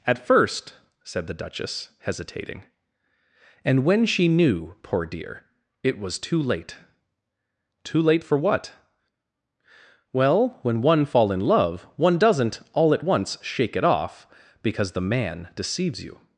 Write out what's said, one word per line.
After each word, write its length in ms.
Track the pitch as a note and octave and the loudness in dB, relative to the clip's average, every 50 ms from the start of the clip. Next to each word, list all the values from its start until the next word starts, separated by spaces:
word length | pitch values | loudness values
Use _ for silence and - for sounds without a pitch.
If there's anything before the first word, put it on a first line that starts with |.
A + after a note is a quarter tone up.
| _ | _
"At 200 | - B2 - - | -2 -2 -2 2
first," 500 | - B3+ A3 B2 F#2+ - - - - - _ _ _ _ _ _ | 2 4 4 4 2 -2 -10 -12 -16 -20 _ _ _ _ _ _
said 240 | - - F#2 E2+ | -10 -8 -8 -8
the 60 | F2 E2+ | -8 -10
Duchess, 580 | D#2 E2 E2 - - - - - - - _ _ _ | -10 -10 -10 -8 -8 -8 -8 -8 -12 -14 _ _ _
hesitating. 640 | - - F#2 - F2 - - - - - - F#2+ - _ _ _ _ _ _ _ _ _ _ _ _ _ _ _ _ _ _ _ _ | -8 -8 -8 -8 -10 -12 -10 -12 -10 -10 -14 -14 -18 _ _ _ _ _ _ _ _ _ _ _ _ _ _ _ _ _ _ _ _
"And 220 | C#3 C3 C3+ B2+ | 2 2 2 4
when 200 | D#3+ G3 A3 A#3 | 2 4 4 2
she 220 | G3+ - - F3 | 2 2 2 4
knew, 480 | E3+ D#3+ E3 F3 C#3+ G2 E2 E2 D#2+ - _ | 4 4 4 4 4 2 0 -4 -10 -16 _
poor 240 | - - - F2+ E2+ | -6 -2 -2 -2 -2
dear, 400 | D#2+ - E2 - - - - _ _ _ _ _ _ _ _ - | -2 -8 -10 -10 -12 -14 -18 _ _ _ _ _ _ _ _ -4
it 160 | C3 - G2+ | -4 -4 -2
was 180 | G2+ F#2 - - | -8 -8 -8 -8
too 220 | - - E3+ E3 | -6 -2 -2 -2
late!" 360 | C#3+ B2 G#2 E2 - - - - - _ _ _ _ _ _ _ _ _ _ _ _ _ _ _ _ _ _ _ _ | 0 0 -2 -4 -4 -14 -20 -20 -20 _ _ _ _ _ _ _ _ _ _ _ _ _ _ _ _ _ _ _ _
"Too 180 | - - D#3+ | -2 -2 2
late 220 | E3 D#3 D#3+ E3 - | 2 4 2 2 2
for 140 | - D3+ | 0 0
what?" 360 | C#3 D3+ G3 - - - - - _ _ _ _ _ _ _ _ _ _ _ _ _ _ _ _ _ _ _ - - - _ _ _ _ _ - | 0 2 0 -2 -2 -4 -10 -20 _ _ _ _ _ _ _ _ _ _ _ _ _ _ _ _ _ _ _ -20 -20 -20 _ _ _ _ _ 0
"Well, 460 | B2+ C3 C3+ D#3 G3 B3 B3 - - | 2 2 4 4 2 2 0 -4 -4
when 200 | - A#2+ A#2 A2+ | -2 -2 0 2
one 240 | A#2 D3+ E3 D#3 D3 | 4 4 4 4 2
fall 260 | C#3 - B2 A2+ G2+ | 4 4 4 4 4
in 80 | F#2+ F#2 | 2 0
love 480 | G2 C#3 G#3+ G#3+ G2 E2+ E2+ F2+ - - _ | 0 2 2 2 2 0 -2 -8 -14 -18 _
one 220 | - D3 F3+ F3+ | 0 2 2 4
doesn't 440 | E3 G3+ A3+ F#3+ C#3 B2 A2+ - - - _ _ | 4 4 4 4 2 0 -2 -2 -6 -18 _ _
all 200 | C#3+ E3 D#3 D3 | 2 4 4 2
at 120 | - - | 2 0
once 340 | F3 F3+ G#2+ G2 - - - - | 0 0 0 -2 -4 -8 -12 -12
shake 320 | - - - A#2+ G#2 - | -8 -2 -2 -2 -2 0
it 80 | F#2 D3 | 0 2
off 440 | E3+ C3+ D#2 D#2+ F2 - - - _ - - _ _ _ _ - | 2 2 0 -2 -6 -10 -18 -20 _ -20 -20 _ _ _ _ -4
because 300 | A2+ G2 - G#2 F#2 - | -4 -2 -2 -4 -4 -2
the 80 | F#2 | -4
man 480 | F2+ F#2+ A2+ C3 A2+ E2+ E2 E2+ F2 - _ | -4 -2 -2 -2 -2 -4 -6 -10 -14 -14 _
deceives 480 | - F#2 - - - F#3 F3 A#2+ - F2+ | -10 -8 -8 -6 -4 -4 -4 -4 -6 -14
you." 180 | - - - _ _ _ | -16 -16 -20 _ _ _